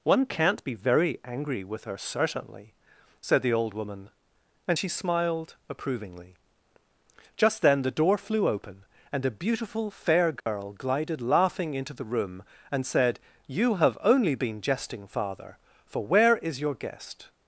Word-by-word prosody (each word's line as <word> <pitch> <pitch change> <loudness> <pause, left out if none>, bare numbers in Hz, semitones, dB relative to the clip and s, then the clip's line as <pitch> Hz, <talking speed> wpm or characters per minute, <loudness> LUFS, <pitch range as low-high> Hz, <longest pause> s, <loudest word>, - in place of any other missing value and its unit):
"One 270 - +5
can't 175 -5 +1
be 130 - -4
very 125 - +2
angry 125 -2 -5
with 110 +4 -8
her, 100 - -7
certainly," 100 +2 -4 0.5
said - - +3
the 125 -2 +2
old 115 -2 0
woman, 100 -2 -8 0.6
and 175 - +2
she 190 - 0
smiled 170 -2 -1
approvingly. 90 -8 -7 1.0
Just 220 -1 +3
then 140 -3 +6
the 130 - 0
door 175 +9 +3
flew 220 0 0
open, 100 -1 -4 0.3
and 140 -2 -3
a 120 -6 -2
beautiful, 225 0 -2
fair 170 -2 +3
girl 105 -7 -5
glided 135 +8 -3
laughing 165 +4 +2
into 135 +2 -5
the - - -8
room, 100 -4 -4 0.3
and 135 -2 -2
said 125 -2 +2 0.3
"You 220 - +1
have 170 - +3
only 210 - +5
been 110 -5 -3
jesting, 100 -4 -3
father, 100 -2 -6 0.3
for - - -5
where 225 +6 +7
is 160 -7 -5
your 150 -1 -1
guest?" 110 - -11
135 Hz, 155 wpm, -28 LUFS, 110-175 Hz, 1.0 s, where